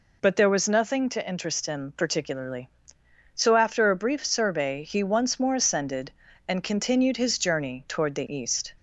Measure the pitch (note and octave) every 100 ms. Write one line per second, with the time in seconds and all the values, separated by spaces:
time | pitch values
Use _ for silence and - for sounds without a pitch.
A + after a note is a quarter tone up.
0 | _ _ G3+ F#3 G3+ G3 G#3 G#3+ A#3 C4+
1 | B3+ A3+ - F3+ E3+ - - D3 C#3 -
2 | E3 E3 D3 C3+ C3 B2+ B2+ _ - _
3 | _ _ _ - A#3 A3+ A3 - G#3+ F#3
4 | A3 C#4+ - - G#3+ E3 C#3 C#3 D#3 G3+
5 | G3 G#3+ B3 - B3+ C4 - D#3+ C#3 C3
6 | C3 _ - - - F#3 - G#3 - B3+
7 | C4 A#3+ A#3+ - F3+ D#3+ C3+ B2+ - -
8 | D3+ C#3+ C3+ C#3+ A#2 - - -